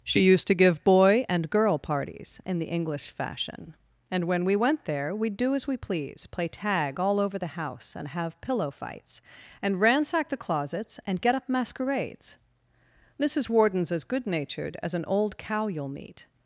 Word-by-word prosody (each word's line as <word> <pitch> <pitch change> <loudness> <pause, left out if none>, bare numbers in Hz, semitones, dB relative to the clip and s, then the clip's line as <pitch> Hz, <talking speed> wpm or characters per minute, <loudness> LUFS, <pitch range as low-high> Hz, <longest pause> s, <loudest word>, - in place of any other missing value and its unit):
She - - +3
used 185 -1 +7
to 195 - +5
give 180 -4 +5
'boy 195 +6 +7
and 170 -3 0
girl' 210 -3 +4
parties, 145 0 -6
in 185 -1 -3
the 165 - -3
English 160 -3 -4
fashion; - - -7 0.3
and 185 -1 -1
when 175 +1 0
we 195 +2 +3
went 255 +9 +2
there 150 +2 -3
we'd 220 -1 -2
do 255 +2 +1
as 275 0 -1
we 270 -2 -1
please, 170 - -6
play 175 -2 -4
tag 165 -7 -2
all 200 +2 +2
over 200 -1 0
the 180 -4 -7
house, 160 -3 -8
and - - -9
have 165 +2 -6
pillow 230 - -2
fights, - - -13 0.4
and 195 -2 0
ransack 295 - +4
the 275 -4 -5
closets 155 +6 -4
and 190 -3 -3
get 245 +1 +4
up 265 -1 -6
masquerades! 260 +1 -3 0.8
Missus 290 -2 +1
Warden's 215 -6 +3
as 170 -3 -1
good 260 0 -3
natured 160 -9 -4
as 170 +1 -4
an 165 -2 -3
old 200 +1 0
cow. 215 0 -3
You'll 155 -8 -5
meet 140 - -13
190 Hz, 185 wpm, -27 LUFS, 165-225 Hz, 0.8 s, used